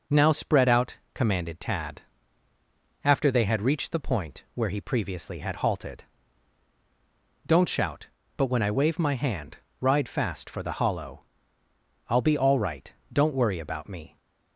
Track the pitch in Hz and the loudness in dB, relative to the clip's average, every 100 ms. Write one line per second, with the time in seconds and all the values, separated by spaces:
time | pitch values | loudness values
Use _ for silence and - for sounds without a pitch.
0 | _ 147 151 151 - 143 127 120 127 - | _ 4 4 2 2 4 6 4 2 -10
1 | _ - 117 92 82 80 - 92 78 80 | _ -2 0 0 -2 -8 -4 -4 -6 -12
2 | _ _ _ _ _ _ _ _ _ _ | _ _ _ _ _ _ _ _ _ _
3 | 143 139 143 120 104 110 113 147 - 160 | 0 2 4 2 2 2 0 -2 -2 -4
4 | - 113 80 - _ - 107 98 - 127 | 0 -2 -2 -12 _ -4 -2 -2 -2 -2
5 | 95 90 - 85 90 - 123 98 80 67 | -2 -6 -6 -6 -6 -2 -2 -2 -6 -12
6 | - _ _ _ _ _ _ _ _ _ | -18 _ _ _ _ _ _ _ _ _
7 | _ _ _ _ - 165 180 - 87 73 | _ _ _ _ 2 4 4 0 -2 -4
8 | - _ _ - 131 123 104 107 151 160 | -18 _ _ -2 0 2 2 2 0 0
9 | 151 131 131 87 76 - _ _ 131 143 | -2 0 -2 -4 -8 -18 _ _ 0 2
10 | 127 - 104 80 - 101 87 - 117 90 | 0 -2 -2 -4 -8 -6 -6 -2 0 -2
11 | 71 67 _ _ _ _ _ _ _ _ | -8 -14 _ _ _ _ _ _ _ _
12 | - 120 120 151 135 135 95 71 - _ | -2 0 2 2 2 2 0 -6 -16 _
13 | _ 127 151 135 113 90 78 78 78 92 | _ 0 0 2 0 -2 -4 -8 -6 -12
14 | 76 _ _ _ _ | -12 _ _ _ _